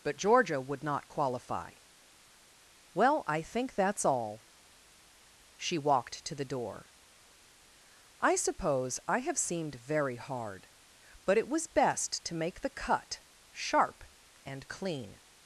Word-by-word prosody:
But 145 - -2
Georgia 200 - +6
would 140 +1 -6
not 145 -2 -2
qualify. 130 -5 -3 1.2
"Well, 265 - +5
I 150 +1 +1
think 235 +10 -4
that's 200 0 +2
all." 110 -4 0 1.1
She 175 - -1
walked 140 -3 +1
to 160 - -5
the 140 -1 -5
door. 130 -3 -7 1.3
"I 340 - +5
suppose 150 - 0
I 220 - +3
have 345 +8 -3
seemed 160 -5 0
very 140 +1 -1
hard, 115 -6 -9 0.6
but 190 +3 +4
it 225 - +3
was 320 +5 -1
best - - +2
to - - -4
make 165 +2 -4
the 275 - -2
cut - - -2 0.3
sharp - - +2 0.4
and 135 0 -11
clean." 170 -10 -7
150 Hz, 130 wpm, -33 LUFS, 130-195 Hz, 1.3 s, Georgia